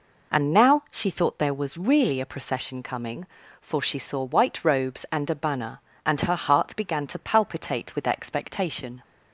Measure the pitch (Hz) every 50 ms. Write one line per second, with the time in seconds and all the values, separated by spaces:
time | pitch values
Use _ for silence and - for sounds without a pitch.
0 | _ _ _ _ _ _ - 151 143 143 156 202 240 262 285 294 _ _ - -
1 | - 202 - - 180 143 - - 151 143 139 139 143 139 - 165 180 226 285 302
2 | 269 170 139 131 131 _ - 135 - - 135 123 - - 131 127 123 - 131 120
3 | 120 117 113 170 185 _ - - - - - _ _ - - 143 - - - 135
4 | - - - 135 131 127 139 185 247 254 - - - 165 143 131 131 131 127 -
5 | - - - 151 147 143 156 143 - 151 143 127 117 113 131 - _ _ _ _
6 | _ - 151 135 - 165 175 160 - - 143 151 - - - - 208 - 165 147
7 | 147 131 - 165 _ - - 220 208 - - 160 - - 139 117 - - - 147
8 | - 123 - - - - - 147 - - - - 190 165 - - - 120 123 127
9 | - _ _ _ _ _